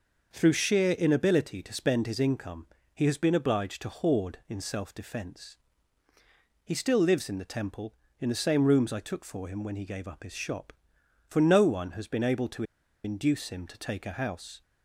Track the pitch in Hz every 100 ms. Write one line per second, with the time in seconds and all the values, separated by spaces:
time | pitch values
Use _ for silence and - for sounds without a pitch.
0 | _ _ _ - 165 156 - 202 185 -
1 | 165 143 190 170 - 98 - - - 123
2 | 113 110 135 131 - 85 - _ _ -
3 | 147 143 165 170 139 107 98 - 110 -
4 | 175 123 90 - _ 101 - 107 98 -
5 | - 117 90 - - - _ _ _ _
6 | _ _ _ _ _ _ - 165 - 247
7 | 170 170 - 95 92 - 101 - 107 _
8 | _ _ 123 117 - 151 139 139 117 107
9 | - 185 - 98 92 98 104 101 95 98
10 | 92 - 92 - - 107 - - _ _
11 | _ _ _ 156 156 190 196 92 90 101
12 | 107 113 120 127 120 - 110 _ _ _
13 | 104 104 147 143 - 92 87 - - 101
14 | 101 98 127 90 - - _ _